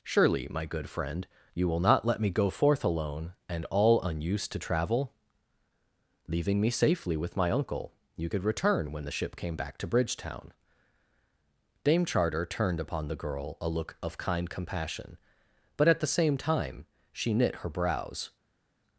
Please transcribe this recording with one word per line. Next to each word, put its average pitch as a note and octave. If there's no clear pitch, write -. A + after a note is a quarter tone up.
Surely, F2
my D#2+
good D#2
friend, D2+
you F2+
will E2
not G#2+
let A2
me G#2
go G2+
forth C#3+
alone, D#2+
and E2
all A2
unused E2+
to F#2
travel? F#2
Leaving E2+
me A2+
safely A#2
with E2
my F2
uncle, A#2
you E2
could F#2
return G#2+
when D2+
the D2+
ship -
came E2+
back D2
to -
Bridgetown." -
Dame E3+
Charter E2+
turned F2+
upon D#2
the D#2
girl D2
a E2+
look D#2+
of E2
kind F2
compassion, -
but D3+
at E3
the D3+
same D#3
time G#2+
she A2+
knit A#2
her -
brows. D#2